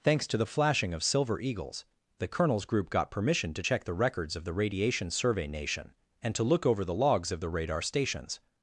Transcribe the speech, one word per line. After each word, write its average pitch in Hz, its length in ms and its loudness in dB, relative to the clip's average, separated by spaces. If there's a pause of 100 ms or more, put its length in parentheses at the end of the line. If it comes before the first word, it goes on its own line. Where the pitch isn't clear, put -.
Thanks 147 240 4
to 123 100 0
the 110 100 2
flashing 143 480 2
of 80 80 -4
silver 131 360 2
eagles, 101 460 -6 (320)
the 107 100 -2
colonel's 123 380 2
group 104 240 2
got 85 220 0
permission 104 420 0
to 92 80 -4
check 110 240 0
the 92 100 -6
records 90 440 -2
of 80 80 -8
the 85 80 -4
radiation 101 580 0
survey 98 380 0
nation 76 440 -6 (300)
and 113 140 -2
to 117 80 2
look 165 200 2
over 107 200 4
the 87 100 -2
logs 107 380 2
of 82 80 -4
the 87 80 -2
radar 80 340 -2
stations. - 560 -4 (240)